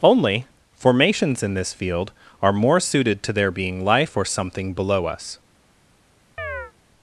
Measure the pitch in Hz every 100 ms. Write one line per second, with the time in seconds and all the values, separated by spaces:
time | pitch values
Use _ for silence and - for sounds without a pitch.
0 | 175 247 120 104 - _ _ _ 127 123
1 | 170 214 170 123 104 95 92 - 92 85
2 | 101 _ - _ 98 101 120 175 - 147
3 | 117 101 - 104 98 92 95 92 95 117
4 | 156 - 95 - 92 - 95 90 98 98
5 | 82 - - - _ _ _ _ _ _
6 | _ _ _ - 605 523 494 _ _ _